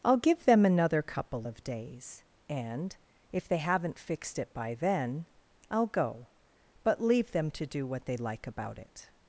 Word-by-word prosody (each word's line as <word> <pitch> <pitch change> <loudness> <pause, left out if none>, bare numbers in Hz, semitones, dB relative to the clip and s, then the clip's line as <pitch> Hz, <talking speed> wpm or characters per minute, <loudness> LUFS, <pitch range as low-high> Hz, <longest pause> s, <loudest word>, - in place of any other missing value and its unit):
I'll 250 +2 +7
give 330 +6 +4
them 230 -5 +10
another 170 -4 +5
couple 125 -5 -6
of 115 -2 -10
days, 120 0 -9 0.2
and, 140 +6 -5 0.4
if 185 - -3
they 180 - +2
haven't 175 +1 0
fixed 165 -3 -6
it - - -5
by 115 -1 -5
then, 165 -1 -1 0.4
I'll 225 +1 +3
go, 215 - -2 0.5
but 220 -1 +3
leave 235 0 +4
them 160 -3 0
to 155 - -6
do 140 -1 -5
what 130 -1 -6
they 125 -1 -3
like 110 -2 -6
about - - -8
it." - - -17
160 Hz, 175 wpm, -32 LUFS, 125-195 Hz, 0.5 s, them